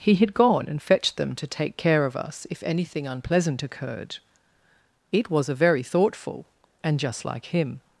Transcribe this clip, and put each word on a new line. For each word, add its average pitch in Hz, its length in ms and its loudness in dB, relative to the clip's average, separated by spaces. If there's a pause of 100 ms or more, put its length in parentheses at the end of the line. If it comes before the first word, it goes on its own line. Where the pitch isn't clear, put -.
He 208 140 6
had 202 180 2
gone 208 340 4
and 147 140 -6
fetched - 360 2
them 135 180 -2
to 135 100 -10
take - 320 -6
care 156 300 2
of 123 80 -6
us - 340 -10
if - 140 -10
anything 165 420 -4
unpleasant 139 560 0
occurred. 127 560 -10 (960)
It 214 180 0
was 147 180 0
a 147 60 -4
very 143 300 4
thoughtful, - 640 -2 (360)
and 151 160 2
just 135 240 -4
like - 220 -8
him. 143 360 -2 (200)